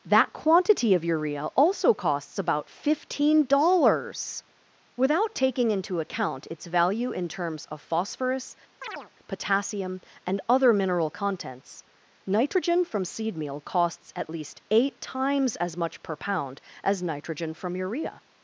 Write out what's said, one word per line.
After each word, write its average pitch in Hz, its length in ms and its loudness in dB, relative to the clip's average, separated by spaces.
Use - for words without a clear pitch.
That 208 300 4
quantity 311 600 4
of 160 100 0
urea 151 520 0
also 320 360 4
costs 147 440 -2
about 156 320 -2
fifteen 294 720 0
dollars! 277 1000 2
Without 311 400 0
taking 254 360 2
into 190 280 -2
account 156 500 -4
its - 180 -10
value 190 440 0
in 175 160 -4
terms 165 380 -6
of 156 160 -10
phosphorus, 254 760 -4
potassium 196 760 -4
and 196 240 0
other 254 240 6
mineral 180 380 2
contents, 170 720 -8
nitrogen 302 580 2
from 196 200 -2
seed 214 340 -6
meal 147 220 -4
costs - 560 -2
at 175 140 -6
least 160 320 -8
eight 247 280 2
times 269 580 -2
as 170 200 -4
much 170 240 -4
per 156 140 -8
pound 147 460 -4
as 196 160 0
nitrogen 160 540 -4
from 180 220 -6
urea. 214 440 -6